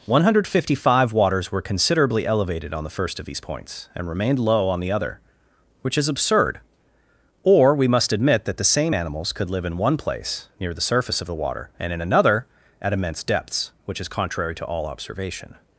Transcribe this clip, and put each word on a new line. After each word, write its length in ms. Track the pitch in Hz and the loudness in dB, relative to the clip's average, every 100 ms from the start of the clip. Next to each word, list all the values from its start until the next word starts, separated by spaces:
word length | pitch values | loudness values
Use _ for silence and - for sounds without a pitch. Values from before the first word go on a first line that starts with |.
| - | 2
One 160 | 131 | 4
hundred 240 | 185 214 202 | 6 4 2
fifty 360 | 185 - 139 | 0 0 0
five 300 | 139 123 123 | 4 4 4
waters 380 | 107 95 95 90 | 4 4 2 -2
were 100 | 95 | -6
considerably 640 | - 95 - 165 135 110 | -4 -2 0 2 2 2
elevated 480 | 78 110 90 82 80 | 0 0 0 -4 -6
on 100 | 78 | -6
the 60 | 78 | -6
first 300 | - 90 - | -6 -6 -6
of 80 | 78 | -10
these 120 | 71 | -10
points, 520 | - 65 - - - | -8 -10 -10 -16 -12
and 140 | - 87 | -8 -6
remained 320 | 85 110 139 | -2 0 2
low 300 | 110 110 95 | 2 2 2
on 100 | 90 | 0
the 140 | 90 | -2
other, 260 | 101 71 - _ _ _ _ _ _ | -2 -4 -8 _ _ _ _ _ _
which 160 | 131 151 | -4 -2
is 100 | 143 | -2
absurd, 540 | 139 - 214 87 - _ _ _ _ _ _ _ _ | -2 2 2 2 -2 _ _ _ _ _ _ _ _
or 320 | 185 190 131 147 | 6 8 8 6
we 120 | 127 | 4
must 260 | 120 - | 2 2
admit 320 | 104 139 113 - | 2 4 2 0
that 100 | 92 | -2
the 80 | |
same 320 | 101 147 160 | 0 2 2
animals 400 | 98 82 73 85 | 0 -2 -4 -6
could 160 | - 92 | -4 -2
live 160 | 92 | -2
in 140 | 87 85 | -2 0
one 180 | 110 156 | 0 0
place, 520 | - 60 - - - _ | -2 -6 -8 -10 -14 _
near 140 | 90 | -6
the 80 | 82 | -4
surface 400 | - 123 - - | 0 0 0 -6
of 60 | 87 | -6
the 80 | |
water, 360 | 80 71 64 - _ | -4 -4 -6 -12 _
and 140 | 87 | -6
in 80 | 85 | -4
another, 440 | 85 151 107 107 - _ _ _ | 2 4 4 2 -4 _ _ _
at 120 | 101 | -4
immense 300 | 98 87 80 | -2 -2 -4
depths, 480 | - 101 - - - _ | -2 -4 -2 -8 -8 _
which 160 | - 95 | -10 -8
is 80 | 92 | -8
contrary 460 | - 90 - 82 82 | -6 -4 -4 -6 -6
to 80 | |
all 220 | - 85 76 | -6 -6 -6
observation. 680 | 69 - - 95 - - - _ | -10 -12 -8 -8 -10 -16 -20 _